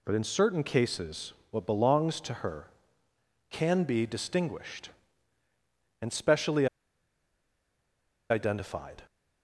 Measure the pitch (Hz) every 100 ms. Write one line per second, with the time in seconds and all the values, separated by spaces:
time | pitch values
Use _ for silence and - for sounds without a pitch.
0 | - 107 110 - 214 180 143 131 120 -
1 | 82 - - - _ 110 92 104 120 147
2 | 160 - - 120 98 78 - _ _ _
3 | _ _ _ _ _ - 160 185 156 117
4 | 113 117 - 180 165 - - - - _
5 | _ _ _ _ _ _ _ _ _ _
6 | 113 - - 151 - 151 131 _ _ _
7 | _ _ _ _ _ _ _ _ _ _
8 | _ _ _ 113 104 104 95 82 - -
9 | - _ _ _